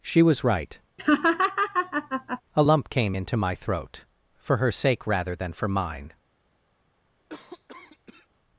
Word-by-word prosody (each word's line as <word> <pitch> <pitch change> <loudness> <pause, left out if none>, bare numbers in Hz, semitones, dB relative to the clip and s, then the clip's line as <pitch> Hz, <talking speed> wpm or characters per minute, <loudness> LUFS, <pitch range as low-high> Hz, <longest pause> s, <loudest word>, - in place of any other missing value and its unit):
She 165 - +5
was 160 -3 +4
right. - - -1 1.8
A 150 - +6
lump 150 -1 +4
came 105 -7 0
into 95 +5 -4
my 95 -5 0
throat - - -7 0.3
for - - 0
her 125 0 +1
sake 125 +2 +1
rather 90 -4 -1
than 90 -1 -7
for 105 - -4
mine. 85 -7 -4
100 Hz, 110 wpm, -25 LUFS, 90-130 Hz, 1.8 s, A